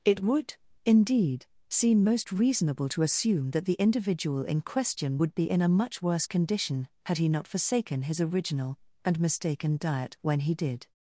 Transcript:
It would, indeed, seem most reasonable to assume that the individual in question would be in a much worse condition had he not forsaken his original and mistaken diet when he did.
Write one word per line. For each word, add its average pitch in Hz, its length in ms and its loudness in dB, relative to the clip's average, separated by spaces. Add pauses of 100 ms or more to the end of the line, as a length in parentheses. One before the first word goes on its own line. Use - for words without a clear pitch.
It 196 180 2
would, 254 340 0 (280)
indeed, 214 600 4 (240)
seem 226 340 4
most 220 280 0
reasonable 185 580 0
to 160 140 -2
assume 156 480 0
that 160 160 -2
the 180 80 0
individual 190 680 0
in 151 180 -2
question 143 580 -4
would 160 160 0
be 170 120 0
in 175 180 2
a 175 80 4
much 190 340 0
worse 175 240 0
condition 160 640 -2 (180)
had 170 120 -2
he 160 100 2
not 156 180 0
forsaken 190 560 -2
his 160 180 -4
original 151 560 -2 (280)
and 170 160 0
mistaken 156 560 -2
diet 139 440 -4
when 147 200 0
he 156 140 0
did. 131 340 -4 (200)